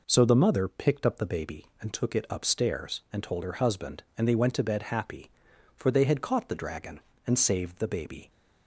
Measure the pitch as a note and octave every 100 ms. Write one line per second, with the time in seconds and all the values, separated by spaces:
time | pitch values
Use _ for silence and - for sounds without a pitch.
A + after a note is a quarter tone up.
0 | - - A#2+ B2 G3 B2+ F#2+ - - C#3+
1 | B2 - F#2+ F2 D#2 D#2 - _ G#2+ -
2 | A2+ A2 - - - - A#2+ C#2 - -
3 | _ G#2 - F2 F2+ F2 B2 G2 C#2 -
4 | _ - A#2 A#2 B2 - A2 G#2 - A2+
5 | G2+ C#2 - _ _ _ _ _ C3 B2
6 | C3+ C#3+ - B3 - - - - - -
7 | _ _ - B2 - F#2+ F2 F2+ - F2+
8 | D2+ D2+ - _ _ _